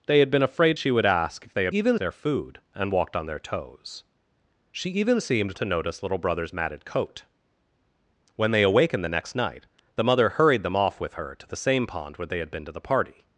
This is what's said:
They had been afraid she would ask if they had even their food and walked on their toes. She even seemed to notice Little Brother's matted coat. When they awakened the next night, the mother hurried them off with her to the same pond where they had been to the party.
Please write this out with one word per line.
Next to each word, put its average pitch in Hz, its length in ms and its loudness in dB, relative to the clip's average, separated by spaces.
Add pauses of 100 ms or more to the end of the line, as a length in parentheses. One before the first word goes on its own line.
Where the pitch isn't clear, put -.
They 147 120 6
had 135 120 4
been 139 120 4
afraid 160 360 2
she 135 140 0
would 113 140 4
ask 85 400 2
if - 80 -20
they 98 120 0
had 90 100 0
even 226 280 0
their 87 160 -2
food 92 460 -4 (160)
and 98 180 -2
walked 90 240 0
on 80 100 -4
their 76 120 -8
toes. - 640 -10 (680)
She - 200 -8
even 208 280 2
seemed 104 380 0
to 120 80 -4
notice 85 360 -2
Little 95 180 -4
Brother's 85 360 -2
matted 78 300 -6
coat. - 400 -6 (1080)
When 110 160 0
they 107 120 4
awakened 101 420 2
the 82 40 -4
next 82 260 -6
night, 92 320 -6 (280)
the 113 100 -2
mother 123 260 4
hurried 143 320 4
them 92 140 -2
off 98 240 2
with - 140 -6
her 71 240 -10
to - 80 -20
the 87 100 -12
same 131 280 0
pond 76 320 -10
where 87 100 -8
they 87 120 -6
had 80 120 -6
been 80 140 -10
to 80 80 -14
the 80 80 -12
party. 113 440 -4 (120)